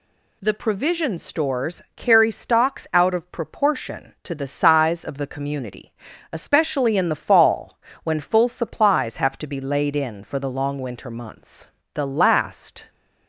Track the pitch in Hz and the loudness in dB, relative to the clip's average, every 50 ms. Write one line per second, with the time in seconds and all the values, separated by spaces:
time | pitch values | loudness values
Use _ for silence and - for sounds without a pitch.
0 | _ _ _ _ _ _ _ _ 185 214 208 _ - 226 208 190 247 320 359 339 | _ _ _ _ _ _ _ _ -2 -2 -2 _ -2 -2 -2 0 -2 -2 0 0
1 | 339 254 196 160 - - - - 147 135 131 123 131 160 - - - _ _ - | -2 -2 -2 -4 -6 -8 -4 -2 -2 0 0 -2 -2 -4 -6 -8 -12 _ _ -8
2 | - 247 226 226 220 226 214 - - - 240 226 240 277 _ - - - - 180 | 2 4 4 6 4 2 0 -4 -2 2 2 2 2 0 _ -6 -8 0 2 2
3 | 180 185 180 175 - _ - - - _ - - 277 294 285 - - - 113 - | 2 4 0 -4 -6 _ -8 -8 -8 _ -4 0 0 0 0 0 -6 -8 -10 -10
4 | - - _ _ _ - 147 147 143 135 - - - 165 160 160 156 160 170 170 | -12 -20 _ _ _ -8 -6 -4 -4 -4 -2 4 4 6 6 6 4 2 0 -2
5 | - - 139 139 147 - - 147 143 143 147 143 127 101 - - - _ _ _ | -6 -10 -6 -6 -6 -6 -6 -8 -6 -4 -4 -4 -6 -8 -10 -14 -18 _ _ _
6 | - - - - - _ - - - - - 294 320 - - 285 254 226 214 196 | -20 -20 -20 -20 -16 _ -6 -6 0 2 2 2 2 2 0 0 2 2 2 2
7 | 180 170 151 - - - 202 180 156 127 90 58 57 - _ _ _ - - - | 0 0 -2 -4 2 4 6 6 6 6 2 -2 -8 -18 _ _ _ -20 -20 -10
8 | _ 160 156 156 147 _ - 220 233 240 - - 240 - - - 220 208 180 143 | _ -4 -4 -4 -2 _ 2 4 4 2 0 -4 -4 -6 0 2 2 4 4 2
9 | 123 117 - - 156 135 - _ - 139 143 135 131 135 143 147 147 147 139 147 | 0 -2 -2 0 -2 -2 -2 _ -10 -8 -6 -6 -4 -2 0 0 0 0 -2 -2
10 | 139 120 107 101 95 _ - 139 139 135 127 135 135 139 139 139 131 127 123 - | -4 -4 -6 -10 -10 _ -6 -4 -4 -4 -2 -2 -2 -2 -2 -4 -6 -6 -8 -8
11 | - 127 117 117 120 110 - - _ - - - - _ _ _ _ _ _ 156 | -10 -10 -10 -8 -10 -12 -14 -16 _ -12 -10 -10 -10 _ _ _ _ _ _ -4
12 | 143 139 135 147 180 220 208 139 - - - - - - _ - - _ _ _ | -4 -2 0 2 2 4 4 2 0 -2 -6 -6 -6 -6 _ -10 -18 _ _ _
13 | _ _ _ _ _ | _ _ _ _ _